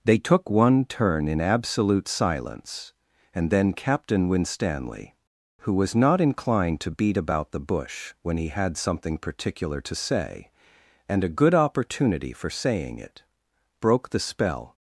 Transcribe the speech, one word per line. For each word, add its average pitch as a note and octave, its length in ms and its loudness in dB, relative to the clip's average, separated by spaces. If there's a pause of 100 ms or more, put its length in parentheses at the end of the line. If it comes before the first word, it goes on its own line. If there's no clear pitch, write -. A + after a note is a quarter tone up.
They A2+ 140 6
took F3+ 320 2
one B2 360 4
turn D#2+ 420 0
in D#2 120 0
absolute G2+ 680 2
silence, - 880 -4 (400)
and E2+ 180 0
then G2 220 4
Captain G#2 540 0
Winstanley, D2 880 -4 (480)
who G#2+ 100 -2
was F#2+ 220 2
not C#3+ 260 4
inclined G#2+ 600 0
to E2+ 100 -4
beat G#2 280 0
about D#2 340 -2
the E2 80 -6
bush D2 540 -6 (100)
when E2 140 -2
he E2 120 -4
had F#2 280 -4
something E2 400 -2
particular D#2 640 -6
to - 140 -8
say, A#1 560 -6 (580)
and G2 160 2
a F2+ 40 -2
good C#3+ 260 4
opportunity A#2 800 0
for - 180 -6
saying C#2+ 480 -4
it, - 240 -18 (580)
broke A#2 300 2
the - 80 -2
spell. C#2+ 580 -4 (140)